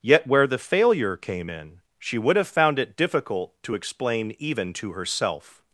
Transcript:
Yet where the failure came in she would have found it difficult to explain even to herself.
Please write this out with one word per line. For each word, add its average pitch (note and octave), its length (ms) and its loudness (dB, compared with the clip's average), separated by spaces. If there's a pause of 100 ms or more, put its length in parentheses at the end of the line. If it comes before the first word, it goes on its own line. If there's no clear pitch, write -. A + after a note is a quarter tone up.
Yet C#3 260 4
where C#3 220 4
the B2+ 100 -2
failure F3+ 600 0
came F2+ 340 -8
in E2 320 -14 (180)
she - 200 -6
would C#3+ 180 2
have F#3+ 100 0
found D#3 300 2
it A2 180 -4
difficult C3 560 -2 (120)
to A#2 120 -4
explain A2 640 -4
even B2 360 -4
to G2+ 180 -8
herself. F2+ 720 -6 (120)